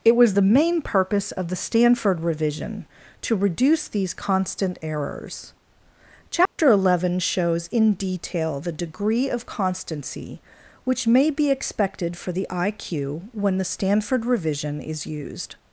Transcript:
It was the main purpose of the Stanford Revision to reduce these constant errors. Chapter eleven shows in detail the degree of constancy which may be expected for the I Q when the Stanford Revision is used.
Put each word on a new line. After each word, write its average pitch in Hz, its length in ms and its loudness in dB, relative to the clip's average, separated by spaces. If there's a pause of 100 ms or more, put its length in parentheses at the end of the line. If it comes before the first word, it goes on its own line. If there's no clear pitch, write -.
It 233 120 8
was 233 200 2
the 196 80 2
main 294 400 4
purpose 202 520 -2
of 175 160 -4
the 180 80 -4
Stanford 226 640 2
Revision 151 640 -2 (380)
to - 120 0
reduce 202 540 2
these 196 240 -2
constant 190 680 -2
errors. - 720 -6 (760)
Chapter 339 400 2
eleven 180 480 4
shows 170 540 0
in 220 220 4
detail 170 680 -4
the 170 100 -4
degree 202 580 -2
of - 180 -4
constancy 165 920 -4 (440)
which 254 220 0
may 262 240 6
be 285 200 2
expected 190 640 -2
for - 160 -6
the 185 180 -4
I 185 220 0
Q 151 520 -6 (100)
when 196 240 0
the 190 80 0
Stanford 214 600 0
Revision 156 540 0
is 151 260 -6
used. 151 520 -8 (160)